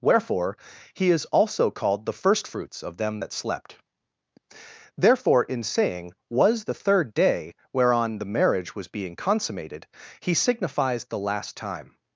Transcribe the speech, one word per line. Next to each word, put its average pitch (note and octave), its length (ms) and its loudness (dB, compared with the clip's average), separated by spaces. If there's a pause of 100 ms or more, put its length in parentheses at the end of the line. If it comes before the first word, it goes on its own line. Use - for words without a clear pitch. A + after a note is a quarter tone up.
Wherefore G#2 540 2 (380)
He F#3 160 2
is E3 140 2
also D#3 440 2
called G#2 380 0
the A2+ 100 -6
Firstfruits - 640 -2
of F2 160 -10
them G#2+ 220 -4
that - 160 -8
slept. - 460 -6 (1200)
Therefore D#3 460 4
in A#2+ 220 -4
saying F2+ 480 -2 (160)
was G#3 380 2
the B2 100 -4
third F3+ 400 0
day, G2 400 0 (180)
whereon A#2+ 460 2
the G2 120 -6
marriage A2 440 0
was G2 120 -8
being F#2 280 -6
consummated, F2+ 720 -4 (320)
he F3 160 -2
signifies C#3 720 0
the A2+ 120 -6
last G2+ 400 -4
time. E2+ 400 -8 (180)